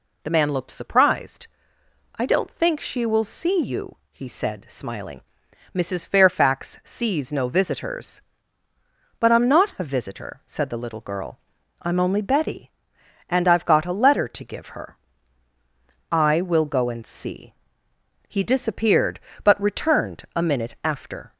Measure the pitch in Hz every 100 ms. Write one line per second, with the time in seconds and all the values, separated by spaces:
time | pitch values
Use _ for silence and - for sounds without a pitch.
0 | _ _ 156 165 147 139 - - 120 240
1 | 277 151 - - - _ _ _ _ _
2 | _ - 254 - - _ 339 302 - 254
3 | 233 220 214 - 339 381 202 117 69 -
4 | _ _ 127 - 117 107 - - 131 113
5 | 95 67 _ _ _ _ - 180 175 175
6 | - 196 190 - 135 135 - - - -
7 | 233 170 127 147 127 160 190 143 98 50
8 | - - _ _ _ _ _ _ _ _
9 | _ _ 226 233 240 294 403 - 151 131
10 | 98 - - - - - 139 120 117 110
11 | - 101 69 - _ _ _ _ 170 180
12 | 180 202 196 302 311 - - _ _ _
13 | _ _ _ 180 175 175 - 156 175 190
14 | 262 262 139 - - 110 - - - _
15 | _ _ _ _ _ _ _ _ _ _
16 | _ 165 151 160 180 165 151 135 123 117
17 | 110 - 107 - - _ _ _ _ _
18 | _ _ _ 202 175 262 - - 220 165
19 | 98 92 - - - - 196 - 320 262
20 | 107 85 - - 170 135 117 - 160 143
21 | - 87 -